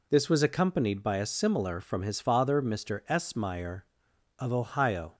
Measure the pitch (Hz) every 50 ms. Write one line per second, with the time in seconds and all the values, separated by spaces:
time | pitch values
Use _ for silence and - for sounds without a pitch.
0 | _ _ 143 147 - - 165 147 147 147 - - 185 185 180 - 123 104 101 101
1 | 101 110 101 98 104 - - - - 214 214 139 98 90 87 - - - - 92
2 | 95 104 104 - - 127 120 123 131 131 143 147 135 117 107 101 - - 107 101
3 | _ - 151 170 - - - 120 104 95 90 87 87 87 90 95 - _ _ _
4 | _ _ _ _ _ _ _ - 127 123 123 123 117 - - 143 139 120 101 87
5 | 80 80 -